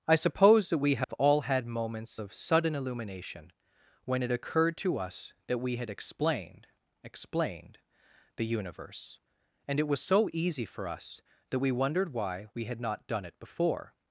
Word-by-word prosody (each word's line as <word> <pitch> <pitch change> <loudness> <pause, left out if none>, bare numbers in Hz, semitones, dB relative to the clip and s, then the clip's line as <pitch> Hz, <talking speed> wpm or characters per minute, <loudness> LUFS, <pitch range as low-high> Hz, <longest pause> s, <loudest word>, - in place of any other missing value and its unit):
I 160 - +9
suppose 195 +5 +7
that 165 - +2
we 140 0 +4
have 130 0 -3
all 145 +2 +5
had 130 -4 0
moments 115 -1 -5
of 105 -2 -8
sudden 165 -2 +3
illumination 120 -9 -6 0.5
when 130 0 0
it 125 - -1
occurred 160 +7 +2
to 185 -2 0
us 95 -1 -7
that 125 - 0
we 125 0 -2
had 120 -2 -5
explained 105 - -2 0.4
explained - - -4 0.6
the 115 - -1
Universe, 105 -6 -5 0.5
and 140 +1 +1
it 150 - +1
was 145 -2 +1
so 205 +3 +4
easy 165 - 0
for - - -8
us - - -7 0.3
that 130 - -1
we 135 -1 +2
wondered 140 +7 +1
why 100 -3 -4
we 115 -1 -5
had 120 0 -6
not 115 -3 -4
done 105 -5 -3
it 85 - -14
before. - - -2
130 Hz, 170 wpm, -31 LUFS, 115-155 Hz, 0.6 s, I